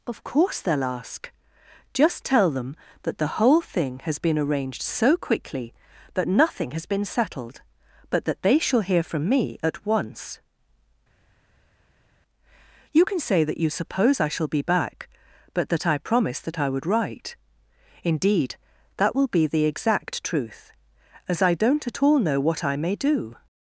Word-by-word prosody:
"Of 240 - -8
course 335 +8 +1
they'll 150 -7 0
ask. 125 -1 -6 0.6
Just 300 +6 +3
tell 225 -9 +4
them 135 -1 -5 0.3
that - - -4
the 155 0 -2
whole 270 +9 +6
thing 135 - -4
has 155 +1 -3
been 160 -2 0
arranged 140 -3 -2
so 255 +7 +3
quickly 135 - -4 0.4
that 185 - 0
nothing 200 - +2
has 160 +2 -6
been 200 0 -2
settled, 145 - -4 0.5
but - - 0
that - - -3
they - - +5
shall 260 -7 +2
hear 180 -4 +1
from 160 +1 -3
me 260 -2 +1
at 160 +5 -3
once. 220 +1 -3 2.5
You 325 +3 +7
can 380 0 0
say 185 - +2
that 155 - -4
you 160 -2 0
suppose 200 - +1
I 150 - +2
shall 155 0 -2
be 145 -2 -1
back, 175 - -1 0.5
but - - -1
that 170 +1 -1
I 155 -3 +3
promised 225 - 0
that 165 0 -7
I 140 -2 +1
would 135 +3 -4
write. 230 - -2 0.7
Indeed 170 -2 +1 0.4
that 205 +4 +2
will 275 0 +3
be 170 -9 +2
the 155 0 +1
exact 205 +8 -1
truth, 130 -10 -5 0.6
as 180 +1 0
I 180 -2 +5
don't 255 - +1
at 245 - -6
all 290 +1 +6
know 150 - +1
what 160 +2 0
I 140 0 0
may 170 +7 -1
do. 275 - -1
170 Hz, 165 wpm, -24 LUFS, 150-230 Hz, 2.5 s, You